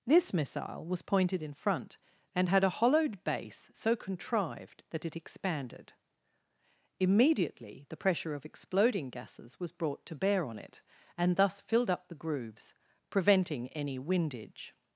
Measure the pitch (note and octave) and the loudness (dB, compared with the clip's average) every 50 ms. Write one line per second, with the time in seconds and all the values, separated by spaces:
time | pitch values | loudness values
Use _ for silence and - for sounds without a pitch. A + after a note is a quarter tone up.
0 | _ A3+ C#4+ F4 - - - E3+ C#3+ - - C#3+ - - - D3 D#3 E3+ F3+ F3 | _ 6 4 4 4 4 0 0 0 0 -4 -6 -6 -6 -8 -8 -4 -4 -4 -4
1 | - - G3+ F#3+ F#3 F3+ F#3+ F3 D#3 D3 C#3+ _ - G#3 F#3 - - - - _ | -2 0 2 2 2 2 0 -4 -6 -8 -12 _ -2 0 0 0 -4 -8 -14 _
2 | _ _ _ _ _ _ _ F3+ F#3 F3 F#3+ G3 F#3+ F#3+ - - A#3+ B3+ C#4 D#4+ | _ _ _ _ _ _ _ 0 2 4 4 4 4 2 2 2 4 4 4 4
3 | D#4 C#4 G#3 F3+ _ - C3+ A#2 A2+ G#2+ - - - - - - - A3+ A#3 A3+ | 2 0 -4 -4 _ -4 -2 -2 -4 -10 -12 -16 -18 -20 -18 -4 0 0 0 0
4 | - F#3+ F#3+ F3+ - - A#3+ G#3+ F#3 C#3+ A#2 G#2+ G2 - - - _ _ - D#3+ | -2 -6 -6 -6 -4 -2 0 0 0 0 -4 -8 -12 -16 -18 -20 _ _ -8 -6
5 | - D#3+ - E3+ _ - - - - F#3+ E3 C#3+ C3+ A#2 - - - - _ _ | -6 -6 -8 -8 _ -12 -12 -6 -4 -2 -2 -2 -4 -6 -10 -14 -16 -18 _ _
6 | _ _ _ _ _ _ _ _ _ _ _ _ _ _ _ _ _ _ _ _ | _ _ _ _ _ _ _ _ _ _ _ _ _ _ _ _ _ _ _ _
7 | F#3+ F3+ G3 G#3 B3 D#4 D4+ A3 F3 - - - A#2+ G#2 G#2+ C3+ C#3+ _ E3 - | 2 4 6 6 6 6 4 2 0 -2 -2 -10 -14 -12 -12 -14 -12 _ -12 0
8 | - G3 F3 - - E3 D3 C#3+ - - - - - _ F3+ F#3+ G#3+ B3 G#3+ F#3 | 0 0 0 0 -4 -6 -6 -6 -8 -12 -14 -14 -12 _ 2 2 2 2 2 -2
9 | C#3 B2+ - B2 A#2 - - - C3+ B2+ - _ F3+ E3 _ _ E3+ D3+ C#3 - | -6 -6 -8 -10 -12 -12 -16 -16 -16 -18 -10 _ -8 -8 _ _ -4 -4 -4 -6
10 | _ - D#3+ C3+ F#3+ G3 G3+ F#3+ D#3 A#2+ A2+ G#2+ - - - - _ _ _ - | _ -14 -6 -2 0 0 2 0 0 -2 -6 -10 -12 -14 -18 -20 _ _ _ -20
11 | _ _ _ - F3 F3+ F3 - G3 F#3+ - - - - A3 A#3+ B3 G3 F3+ - | _ _ _ 0 2 2 4 4 4 2 2 -8 -4 0 2 2 2 2 -2 -2
12 | _ _ E3 C#3 D#3+ D#3+ D3+ C3+ A#2+ A2 A2 - - - _ _ _ _ _ _ | _ _ -16 -8 -4 -4 -4 -2 -4 -8 -10 -14 -18 -18 _ _ _ _ _ _
13 | _ _ - G3+ E3+ G3+ G3 F#3+ F3+ - D#3 A#2+ A#2+ B2+ - D#3 D3 C#3+ C3+ B2+ | _ _ 0 2 6 6 6 6 4 2 -2 -4 -4 -6 -4 -4 -4 -4 -4 -6
14 | C3+ D#3 F#3 F3+ E3 D3+ C3+ A#2 A2 - _ - - - _ _ _ _ _ | -2 0 0 2 2 0 -2 -6 -10 -12 _ -16 -18 -18 _ _ _ _ _